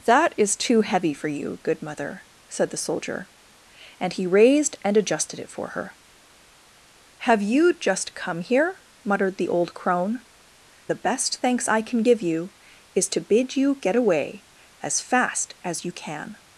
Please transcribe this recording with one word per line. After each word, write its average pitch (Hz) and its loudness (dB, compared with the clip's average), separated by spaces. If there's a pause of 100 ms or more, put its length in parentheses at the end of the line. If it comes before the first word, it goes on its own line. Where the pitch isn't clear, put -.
"That 285 4
is 208 2
too 226 2
heavy 185 0
for - -8
you, 147 -6
good 160 -2
mother," 151 -10 (260)
said 175 -2
the - -8
soldier; - -6 (720)
and 185 -4
he 190 -4
raised 233 6
and 208 2
adjusted - -2
it - -14
for - -10
her. - -10 (1200)
"Have 202 2
you 285 4
just - -4
come 175 -8
here?" 302 0 (220)
muttered 196 0
the 180 -2
old 175 0
crone; 190 -2 (640)
"the - -2
best - -4
thanks 247 0
I 220 2
can 226 -2
give 226 4
you 165 -4 (420)
is 185 0
to 180 -2
bid 233 2
you 277 2
get 269 0
away 185 0 (380)
as - -2
fast - -2 (100)
as 175 -6
you 175 -6
can." 156 -12 (220)